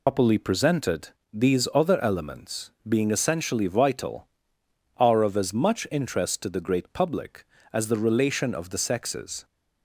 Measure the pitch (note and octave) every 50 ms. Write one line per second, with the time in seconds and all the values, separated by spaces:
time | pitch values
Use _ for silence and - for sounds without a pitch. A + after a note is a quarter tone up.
0 | _ C3+ - - B2+ A2+ A2 G2 _ - F#2+ F#2 C3 D#3 F3 D#3+ - F#2+ E2+ D#2+
1 | - - _ _ _ _ - G#2+ A#2+ C3+ C3+ B2+ - - - C#3 D#3+ E3+ F#3+ C#3+
2 | B2 A2 G2 F2 D2+ C#2+ C2 A#1+ - - - - - - _ _ _ A2 A2+ A2
3 | A2 G#2+ G#2+ - - - D#3+ E3 D3 - C3+ A2+ G2+ F2+ F2 A2+ C3+ C#3+ B2+ -
4 | - C#2 A1 - - _ _ _ _ _ _ _ _ _ _ _ _ _ _ -
5 | B2 A#2+ A2+ A2 G#2+ G#2 F#2+ G#2 G2 F2+ G2+ A2+ D#3 G3+ A#3 - - - D3+ D3
6 | C3 - - G2+ F2+ - - - - G2+ E2+ F#2+ E2+ - F#2 F2+ - _ _ -
7 | F#3 F3 C3 E2 - - _ - _ _ _ _ _ - - A2+ A2 G#2+ A#2 G#2+
8 | A2 A2+ A2+ A#2+ C3+ C#3+ - - C#3+ B2+ G2 D2 F2 F#2 G2 F#2 - - B2 A#2
9 | - - - - - - - - - _ _ _ _ _ _ _